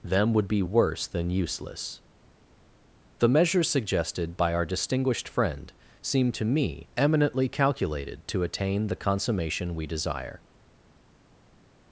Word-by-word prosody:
Them 100 +5 +2
would 105 -2 +3
be 100 -1 +1
worse 100 +6 +2
than 85 0 -3
useless. 90 -2 -4 1.2
The 120 - +5
measures 165 +4 +4
suggested 85 - -1
by 85 -1 +2
our 85 0 +1
distinguished 130 +8 0
friend - - -2 0.3
seem 130 -2 +2
to 110 - -4
me 140 +5 -1
eminently 145 -1 +3
calculated 135 - -1
to 90 - -1
attain 100 +4 -1
the - - -2
consummation 95 -4 -1
we 80 -1 -5
desire." 80 +1 -5
105 Hz, 120 wpm, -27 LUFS, 85-130 Hz, 1.2 s, The